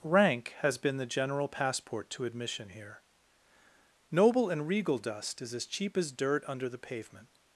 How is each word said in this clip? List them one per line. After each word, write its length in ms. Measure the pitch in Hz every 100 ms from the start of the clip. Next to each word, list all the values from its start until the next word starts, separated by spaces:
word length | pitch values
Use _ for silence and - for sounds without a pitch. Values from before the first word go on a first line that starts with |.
Rank 520 | 156 185 202 123 - -
has 180 | 147 123
been 180 | 143 135
the 80 |
general 420 | 123 139 135 139 143
passport 600 | - 143 - - 113 -
to 140 | -
admission 440 | 120 117 120 - 104
here. 340 | 104 104 107 _ _ _ _ _ _ _ _ _ _ _
Noble 400 | 160 220 247 214
and 180 | 160 151
regal 300 | 208 180 127
dust 440 | 113 104 - -
is 120 | 120
as 120 | 120
cheap 300 | - - 196
as 160 | 190 160
dirt 320 | 127 135 147 143
under 200 | 135 127
the 120 | 120
pavement. 480 | - 123 107 101 104 _ _